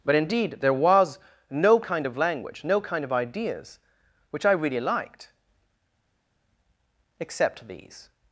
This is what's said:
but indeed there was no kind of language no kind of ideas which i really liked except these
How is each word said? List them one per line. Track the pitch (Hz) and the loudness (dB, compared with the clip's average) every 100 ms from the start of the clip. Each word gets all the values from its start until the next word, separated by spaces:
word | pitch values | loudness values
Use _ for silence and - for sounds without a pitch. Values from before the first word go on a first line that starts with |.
but | - | 2
indeed | 151 156 233 196 123 | 2 2 -2 -2 0
there | 135 | 0
was | 135 165 196 175 135 - _ _ | 2 6 6 4 -2 -20 _ _
no | 139 196 226 | 0 4 4
kind | - 170 135 | 2 -4 -4
of | 120 | -2
language | 165 147 - - | -2 -2 -10 -10
no | 156 202 | -2 -2
kind | 202 170 | -2 -6
of | 139 | -2
ideas | 127 123 196 220 87 - - _ _ _ _ _ | -2 -2 -6 -6 -8 -12 -20 _ _ _ _ _
which | 147 | 0
i | 202 | 2
really | 185 151 127 | 2 0 -2
liked | 139 220 107 - - _ _ _ _ _ _ _ _ _ _ _ _ _ _ _ _ _ _ _ | -2 -4 -6 -18 -20 _ _ _ _ _ _ _ _ _ _ _ _ _ _ _ _ _ _ _
except | 165 - 165 - 113 | -12 -2 -2 -2 -16
these | 87 - - - _ _ | -18 -18 -20 -20 _ _